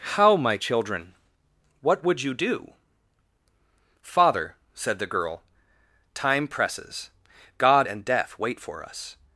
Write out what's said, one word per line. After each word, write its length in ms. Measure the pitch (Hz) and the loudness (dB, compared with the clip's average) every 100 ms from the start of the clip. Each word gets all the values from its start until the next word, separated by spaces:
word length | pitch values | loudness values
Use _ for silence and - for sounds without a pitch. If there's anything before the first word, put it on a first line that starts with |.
How, 340 | - - 208 | -4 4 6
my 220 | 196 123 104 | 6 2 0
children! 580 | - 117 104 92 87 _ _ _ _ _ _ _ | 0 -2 -2 -6 -8 _ _ _ _ _ _ _
What 220 | 139 185 | 0 0
would 180 | 170 156 | 0 -2
you 120 | 135 | -4
do?"" 400 | 127 196 240 - _ _ _ _ _ _ _ _ _ _ _ _ _ | -4 -4 -4 -8 _ _ _ _ _ _ _ _ _ _ _ _ _
Father," 540 | - - 170 101 78 - _ | -4 4 4 4 -6 -12 _
said 260 | - - 98 | -8 -4 -4
the 80 | 101 | -2
girl," 360 | 98 85 82 _ _ _ _ _ _ _ | -2 -4 -8 _ _ _ _ _ _ _
time 340 | - 139 139 147 | -4 0 0 -2
presses. 640 | - 104 - - - - _ _ - - _ | -2 -4 -4 -14 -16 -16 _ _ -20 -20 _
God 300 | 131 139 | 4 6
and 220 | 120 104 | 4 -4
death 340 | 98 123 - - | -2 0 -2 -4
wait 220 | 113 - | -6 -4
for 240 | - 80 | -12 -12
us." 320 | - - - - _ | -14 -14 -16 -18 _